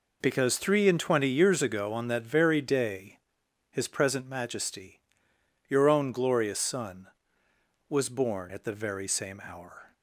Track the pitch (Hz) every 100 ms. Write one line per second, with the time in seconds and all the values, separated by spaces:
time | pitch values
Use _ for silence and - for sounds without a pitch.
0 | _ _ 135 135 127 - - 202 202 170
1 | - 156 135 131 196 170 127 104 104 113
2 | 120 120 113 151 165 156 131 135 113 95
3 | 98 _ _ _ _ _ _ - 120 -
4 | 143 131 131 131 120 107 - - 92 _
5 | _ _ _ _ _ _ _ 139 143 151
6 | 139 120 127 123 107 95 - 131 107 92
7 | 95 _ _ _ _ _ _ _ _ 147
8 | 117 123 123 98 90 98 - 101 107 98
9 | 98 - 98 101 95 87 92 - - _